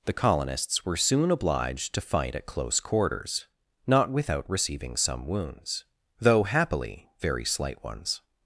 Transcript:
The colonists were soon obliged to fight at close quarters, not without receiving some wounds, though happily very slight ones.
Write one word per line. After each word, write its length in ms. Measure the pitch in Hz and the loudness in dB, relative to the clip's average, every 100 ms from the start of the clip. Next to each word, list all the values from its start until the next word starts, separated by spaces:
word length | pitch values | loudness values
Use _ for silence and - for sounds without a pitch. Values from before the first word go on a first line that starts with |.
The 80 | - | -4
colonists 680 | - 123 78 67 65 - - | 2 4 4 0 -4 -4 -4
were 140 | 92 85 | -2 0
soon 320 | - 135 170 | 2 2 2
obliged 640 | 170 85 67 62 65 - | 2 2 0 -2 -4 -4
to 80 | - | -6
fight 340 | - 85 64 | -2 0 0
at 100 | 73 | -6
close 340 | - - 62 - | -6 -6 -2 -2
quarters, 680 | - 107 92 - - - - _ _ _ | 0 0 0 -2 -6 -8 -8 _ _ _
not 240 | - 131 123 | 4 4 4
without 400 | 135 - 73 - | 0 0 -2 -2
receiving 480 | 95 - 71 62 - | -2 -2 -4 -6 -2
some 300 | - 62 65 | -2 -2 -4
wounds, 580 | 101 78 - - - - _ _ _ | -4 -4 -10 -8 -10 -10 _ _ _
though 240 | 117 113 | 6 6
happily 680 | 98 143 170 73 57 50 - _ | 4 0 0 -2 -4 -10 -20 _
very 260 | 80 62 | -2 -2
slight 380 | 58 - 69 - | -2 -2 -4 -6
ones. 380 | - 55 - - _ _ | -10 -8 -6 -6 _ _